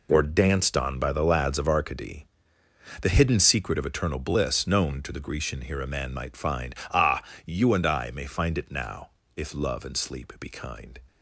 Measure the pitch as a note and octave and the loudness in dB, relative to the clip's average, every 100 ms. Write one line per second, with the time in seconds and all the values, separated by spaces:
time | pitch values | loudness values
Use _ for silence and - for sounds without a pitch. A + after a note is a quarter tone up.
0 | - D#2 D2 E2 F#2+ F#2+ - - C2 C2 | 6 4 6 4 4 4 2 0 -2 -2
1 | C#2 C#2+ D#2+ E2 C#2 C#2+ D2 D#2 D2 B1+ | -2 2 4 4 2 0 2 0 0 -10
2 | G1+ - - _ _ _ _ _ - - | -10 -14 -20 _ _ _ _ _ -18 -4
3 | - - C3 A2+ - A2 - - C2+ - | 4 6 8 6 4 4 0 -2 -2 -2
4 | D#2+ B1+ C#2 A2 C2 - - G2+ D#2+ C#2 | -2 -2 0 0 2 -2 2 2 2 -2
5 | C2+ C2 C#2 D2+ - C2+ C2 C#2+ C2 C#2 | -6 -8 -6 -6 -4 -6 -6 -6 -6 -6
6 | C2 C2 B1+ - D#2 B1+ B1 - - F2 | -6 -8 -10 -6 -4 -4 -8 -12 -2 2
7 | D#2+ C2 - - - E2+ B2 G2 D#2+ D2 | 2 2 -6 -16 -6 2 4 4 2 0
8 | A#1+ C2 C#2 - E2+ D#2+ - C#2 A1 G1+ | -4 -8 -8 -2 0 -2 -4 -8 -8 -10
9 | - _ _ - D#2 C#2+ C#2+ A#1+ C#2 - | -16 _ _ -10 -8 -4 -2 -4 -6 -8
10 | - B1+ A#1+ - - - A#1+ A1 - - | -6 -10 -12 -14 -14 -12 -12 -12 -14 -18
11 | - _ | -20 _